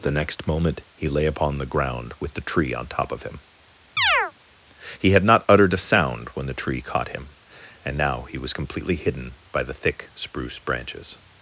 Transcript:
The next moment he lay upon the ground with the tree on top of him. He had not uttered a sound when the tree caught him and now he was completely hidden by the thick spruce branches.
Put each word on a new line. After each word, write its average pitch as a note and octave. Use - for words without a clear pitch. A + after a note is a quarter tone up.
The C#2+
next D2+
moment D#2
he D#2+
lay D2
upon D2
the C2+
ground B1+
with C#2+
the -
tree C#2
on A#1+
top -
of -
him. -
He F#2+
had F#2+
not A2+
uttered G2+
a F#2
sound B1+
when C2+
the C2
tree B1+
caught -
him C#2+
and C#2
now C2+
he -
was C2
completely -
hidden C2
by C#2+
the B1+
thick -
spruce -
branches. -